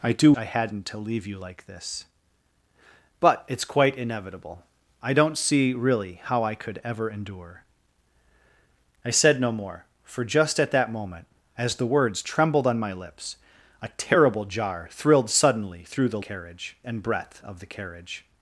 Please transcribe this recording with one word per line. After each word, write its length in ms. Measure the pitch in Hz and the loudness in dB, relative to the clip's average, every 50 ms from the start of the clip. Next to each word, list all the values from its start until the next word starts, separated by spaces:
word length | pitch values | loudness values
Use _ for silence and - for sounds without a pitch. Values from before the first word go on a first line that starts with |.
| - | 0
I 100 | 117 117 | 0 2
do 200 | - 156 151 143 | 6 8 8 8
I 80 | 120 113 | 6 2
hadn't 400 | - - 117 117 107 104 101 95 | -2 -2 -2 -2 0 -4 -8 -10
to 100 | - - | -10 -10
leave 300 | 107 107 110 113 113 92 | -10 -6 -4 -4 -4 -4
you 100 | 101 98 | -6 -10
like 300 | 95 92 92 92 - _ | -10 -12 -14 -16 -18 _
this. 380 | - 95 87 - - - - - _ _ _ _ _ _ _ _ _ _ _ _ _ _ _ _ - - _ _ _ _ _ | -20 -18 -14 -12 -12 -12 -12 -14 _ _ _ _ _ _ _ _ _ _ _ _ _ _ _ _ -20 -20 _ _ _ _ _
But 240 | - 170 - - - - | 4 4 4 4 -4 -10
it's 160 | 131 - - | -8 -8 -8
quite 320 | - - 143 139 139 135 | -2 2 4 4 4 2
inevitable. 640 | 131 120 117 113 107 95 95 90 87 - 85 87 87 _ _ _ _ _ _ _ _ - | -2 -6 -6 -6 -8 -10 -12 -14 -14 -16 -16 -18 -18 _ _ _ _ _ _ _ _ -6
I 80 | 123 | 0
don't 260 | 143 147 151 160 156 | 4 4 4 4 2
see 360 | - - - 151 139 135 127 127 | -4 -2 0 2 2 2 2 0
really 480 | 120 117 131 127 110 98 92 87 87 - | 0 2 2 2 2 0 -6 -12 -14 -6
how 220 | - 127 120 113 | -2 0 0 0
I 100 | 110 110 | -2 -4
could 240 | - - 117 98 - - | -6 -10 -12 -12 -10 -8
ever 240 | 117 117 110 110 110 | -8 -6 -6 -6 -6
endure" 540 | 107 104 101 98 98 92 87 85 90 - _ _ _ _ _ _ _ _ _ _ _ _ _ _ _ _ _ _ _ _ _ _ _ _ _ _ _ _ _ | -6 -8 -10 -10 -12 -14 -16 -18 -20 -20 _ _ _ _ _ _ _ _ _ _ _ _ _ _ _ _ _ _ _ _ _ _ _ _ _ _ _ _ _
I 40 | 120 | -2
said 320 | 117 - - 156 147 127 | 0 4 6 6 6 4
no 100 | 127 120 | 0 -2
more, 340 | 110 107 101 95 85 87 - _ _ _ _ | -2 -4 -8 -10 -12 -14 -18 _ _ _ _
for 200 | - - - 120 | -12 -6 -6 -6
just 380 | 104 - 151 156 151 - - | 2 4 4 4 4 2 0
at 100 | 147 - | 0 2
that 220 | - 135 120 113 113 | 2 0 0 0 -4
moment, 320 | 110 104 95 87 85 - _ _ _ _ _ _ | -8 -8 -10 -12 -16 -18 _ _ _ _ _ _
as 180 | - 120 120 - | -4 -4 -4 -2
the 100 | - 127 | -2 -2
words 360 | 117 135 147 135 113 95 - | 2 2 2 2 2 -2 -6
trembled 460 | - - - - 160 160 147 147 123 | -10 -4 0 2 2 4 2 2 2
on 120 | 127 117 117 | 2 0 0
my 140 | 110 101 95 | -4 -6 -8
lips, 420 | 92 90 85 _ - - - - _ _ _ _ _ _ _ _ _ | -10 -12 -16 _ -16 -16 -16 -16 _ _ _ _ _ _ _ _ _
a 80 | - - _ | -14 -12 _
terrible 480 | - - - 190 180 151 127 101 107 104 | -12 0 2 6 6 6 6 4 0 -8
jar 420 | 101 95 113 107 98 92 85 85 - | -6 -6 -4 -4 -4 -4 -8 -10 -14
thrilled 380 | - - - 147 151 139 117 107 | -16 -2 4 6 6 6 4 2
suddenly 540 | - - - 143 120 110 104 95 87 85 90 | 2 4 4 4 4 2 -4 -8 -10 -14 -16
through 220 | - - - 131 120 | -8 0 0 0 2
the 120 | 110 104 | 0 -2
carriage 580 | 98 - 104 92 85 87 87 87 - - - _ - | -6 -8 -10 -12 -12 -14 -16 -16 -16 -18 -18 _ -10
and 180 | 123 117 110 92 | -8 -8 -6 -2
breadth 380 | 113 110 87 - - - - - | -2 -2 -2 -4 -8 -18 -20 -16
of 160 | - 101 87 | -16 -16 -16
the 80 | 90 | -16
carriage. 580 | _ - - 101 90 85 87 87 - - - _ _ _ _ | _ -12 -12 -12 -12 -12 -16 -14 -14 -16 -16 _ _ _ _